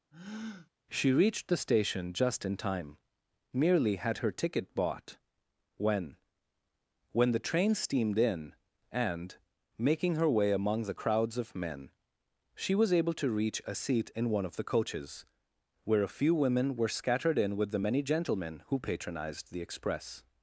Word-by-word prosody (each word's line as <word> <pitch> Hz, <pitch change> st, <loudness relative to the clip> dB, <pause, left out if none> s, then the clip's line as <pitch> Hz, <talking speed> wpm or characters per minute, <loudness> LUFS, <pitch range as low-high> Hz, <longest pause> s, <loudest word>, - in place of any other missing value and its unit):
She 135 Hz, -, +3 dB
reached 205 Hz, +11 st, +3 dB
the 175 Hz, -, +2 dB
station 95 Hz, -4 st, +1 dB
just 125 Hz, +3 st, +1 dB
in 95 Hz, 0 st, -2 dB
time 90 Hz, -8 st, -4 dB, 0.5 s
merely 140 Hz, -, +4 dB
had 90 Hz, -, -2 dB
her -, -, +1 dB
ticket -, -, -3 dB
bought -, -, -3 dB, 0.6 s
when 100 Hz, -7 st, -1 dB, 1.0 s
when 120 Hz, +1 st, +4 dB
the 115 Hz, 0 st, -1 dB
train 190 Hz, +6 st, +3 dB
steamed 115 Hz, -, 0 dB
in 90 Hz, -, +1 dB, 0.4 s
and 90 Hz, -7 st, -2 dB, 0.4 s
making 155 Hz, +8 st, +2 dB
her 160 Hz, 0 st, +3 dB
way 105 Hz, -5 st, +4 dB
among 105 Hz, +3 st, +1 dB
the 100 Hz, -, -6 dB
crowds 110 Hz, +2 st, +1 dB
of 115 Hz, -4 st, -5 dB
men, 75 Hz, -7 st, -6 dB, 0.6 s
she 190 Hz, -, 0 dB
was 220 Hz, -2 st, +4 dB
able 170 Hz, -1 st, +4 dB
to 140 Hz, -4 st, -1 dB
reach 110 Hz, 0 st, -1 dB
a -, -, -5 dB
seat 120 Hz, -5 st, -1 dB
in 115 Hz, +1 st, 0 dB
one 100 Hz, -3 st, +1 dB
of 85 Hz, -, -8 dB
the -, -, -3 dB
coaches 70 Hz, 0 st, -2 dB, 0.6 s
where 110 Hz, -1 st, +3 dB
a 100 Hz, -, -3 dB
few 155 Hz, +4 st, +4 dB
women 135 Hz, -3 st, +2 dB
were 115 Hz, -1 st, +1 dB
scattered 130 Hz, +8 st, +1 dB
in 100 Hz, 0 st, +2 dB
with 105 Hz, 0 st, 0 dB
the 105 Hz, -1 st, -1 dB
many 125 Hz, +7 st, +2 dB
gentlemen 120 Hz, -, -2 dB
who 135 Hz, -1 st, 0 dB
patronized 80 Hz, -6 st, -6 dB
the 90 Hz, -, -6 dB
express. 85 Hz, -, -6 dB
110 Hz, 160 wpm, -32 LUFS, 95-135 Hz, 1.0 s, merely